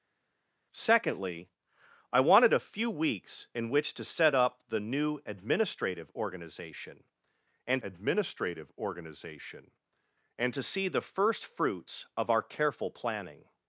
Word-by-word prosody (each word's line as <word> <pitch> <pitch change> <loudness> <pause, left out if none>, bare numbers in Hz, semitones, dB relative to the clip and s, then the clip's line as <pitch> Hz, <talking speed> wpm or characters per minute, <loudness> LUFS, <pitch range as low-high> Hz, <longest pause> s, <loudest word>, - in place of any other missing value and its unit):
Secondly, 95 - +2 0.6
I 125 - +7
wanted 205 - +8
a - - +5
few 230 +3 -3
weeks 155 - -3
in 115 -1 -3
which 145 +3 +2
to - - -8
set 155 -3 +4
up 125 -1 +3
the 110 - -1
new 145 +7 -1
administrative 95 - -2
organization 90 -6 -8 0.6
and 130 +1 +1
administrative 95 - -3
organization 85 -7 -9 0.7
and 125 +1 0
to 135 - -3
see 195 -1 0
the - - 0
first 210 +4 0
fruits 480 - -3
of - - -1
our - - +5
careful - - -1
planning. - - -6
125 Hz, 125 wpm, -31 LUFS, -, 0.7 s, wanted